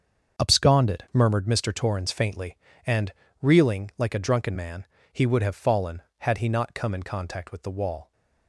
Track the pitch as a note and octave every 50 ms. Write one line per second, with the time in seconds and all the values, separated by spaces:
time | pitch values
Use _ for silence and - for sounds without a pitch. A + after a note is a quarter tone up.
0 | _ _ _ _ _ _ _ - A#2 - - - - C#3+ C#3 C#3 C3 G#2+ F2+ -
1 | - _ - B2 A#2+ A2+ G#2 G#2 F#2+ A2 A#2+ - - A2 G2+ - - A2+ G#2 F#2+
2 | F#2 - - - A#2 G#2 F#2+ F#2+ F#2 F2 - _ _ _ _ _ _ - A#2 A2
3 | G#2 F#2+ - _ _ _ _ _ - C3+ D#3+ F3 D3+ B2 G2+ F#2+ G2+ G2+ _ -
4 | B2 A2 - G2+ F#2 - B2 A#2+ - A2 F#2+ F2 F2 E2+ E2+ G2 - _ _ _
5 | _ _ _ - C3+ A#2+ B2 B2 G2+ G2+ F#2 - - B2+ A2+ G2+ F#2 E2+ E2+ F2+
6 | _ _ _ _ - A#2+ A#2 - A#2+ A#2 A2+ A#2 A#2+ - _ - - A2 G2 F#2
7 | F#2 - - G2 F2+ F2 - F#2+ F2 - - F#2 - G2 F#2+ G2 G2+ F#2 E2 D2+
8 | - _ _ _ _ _ _ _ _